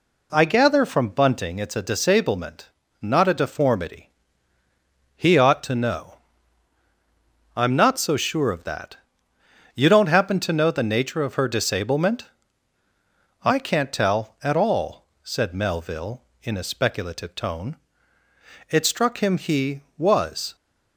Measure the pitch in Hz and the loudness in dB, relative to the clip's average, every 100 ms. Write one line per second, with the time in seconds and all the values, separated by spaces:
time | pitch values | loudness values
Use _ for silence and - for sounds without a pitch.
0 | _ _ _ 151 160 220 285 285 247 151 | _ _ _ 2 4 4 4 4 0 0
1 | 113 117 135 120 87 92 104 113 98 107 | 0 2 2 2 -6 -6 -6 -6 -4 -2
2 | - 208 202 95 - - - _ _ _ | 2 2 2 -4 -6 -14 -20 _ _ _
3 | 104 143 165 127 139 - 139 107 85 - | 0 2 2 0 -2 2 2 2 -2 -12
4 | _ _ _ _ _ _ _ _ _ _ | _ _ _ _ _ _ _ _ _ _
5 | _ _ 160 170 127 151 - 123 120 92 | _ _ 4 6 6 2 -2 -2 -2 -4
6 | - - _ _ _ _ _ _ _ _ | -10 -20 _ _ _ _ _ _ _ _
7 | _ _ _ _ _ - 123 135 233 254 | _ _ _ _ _ -2 0 4 4 2
8 | - 147 - 160 131 87 - 76 - - | -2 -2 -2 -2 -2 -2 -8 -10 -12 -20
9 | _ _ _ _ _ _ _ - 143 214 | _ _ _ _ _ _ _ 0 4 6
10 | 185 175 196 190 - 156 160 156 113 110 | 6 2 2 -4 -2 0 0 0 0 0
11 | 135 160 135 - 131 117 - 95 104 143 | -2 -4 -4 -2 -2 -2 -2 -4 -2 0
12 | 180 240 - _ _ _ _ _ _ _ | 0 -2 -10 _ _ _ _ _ _ _
13 | _ _ _ _ - 262 - 165 135 - | _ _ _ _ 0 0 0 -2 -2 0
14 | 101 107 110 _ 143 151 220 131 76 - | 0 0 -4 _ -2 0 0 0 -4 -10
15 | _ _ - - 104 90 104 85 82 80 | _ _ -10 -4 -4 -2 -2 -4 -6 -8
16 | 90 123 _ _ 123 101 90 - 110 - | -8 -10 _ _ -8 -8 -8 -4 -4 -4
17 | 87 82 90 - 98 82 104 165 _ _ | -10 -10 -14 -8 -8 -6 -10 -12 _ _
18 | _ _ _ _ - - _ 160 - - | _ _ _ _ -20 -20 _ -2 -2 -2
19 | 233 - 202 180 - 147 135 143 _ - | -4 0 -2 -2 -2 -2 -2 -6 _ -2
20 | 175 180 80 - - - _ _ _ | 0 2 0 -8 -12 -14 _ _ _